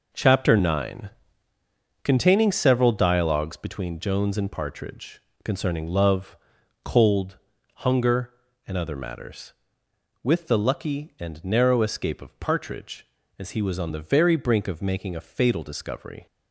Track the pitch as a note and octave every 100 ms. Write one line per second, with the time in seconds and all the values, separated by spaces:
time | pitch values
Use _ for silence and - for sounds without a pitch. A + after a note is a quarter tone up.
0 | _ - C3+ C3 - A2 F2+ D2+ A#1 G1+
1 | G#2 _ _ _ _ _ _ _ _ _
2 | - C3 F#3 G3 A3 - C#3 A#2+ B2 A2
3 | F2+ F2+ E2 D2+ D#2 - - - F2+ E2
4 | G2+ G2 G2+ G2+ G2 - D2 - - -
5 | - - _ _ - G2 F#2+ E2 D#2+ F2
6 | G2+ F#2+ F#2+ - _ _ _ _ - B2
7 | A2 G2+ F#2+ - _ _ _ _ B2+ B2+
8 | A#2+ B2 A#2+ _ _ _ - F#2 D#2+ C#2
9 | A#1 A#1 A1 - - _ _ _ _ _
10 | _ _ A#2+ - - A2 A2 C#3 D3+ C#3+
11 | D3+ _ E2+ D#2+ F#2 A2 B2+ B2 G#2+ -
12 | E2+ D2 C2+ _ - D#3+ - A1 - -
13 | _ _ _ - F#2+ A2+ G2+ F2 E2+ D#2
14 | D#2 C#3+ F3 E3 B2 A2 G2+ D#2+ G2 F#2+
15 | F#2+ E2+ - - B2 F#2 D2 D2 - B1
16 | G1+ G1+ - _ _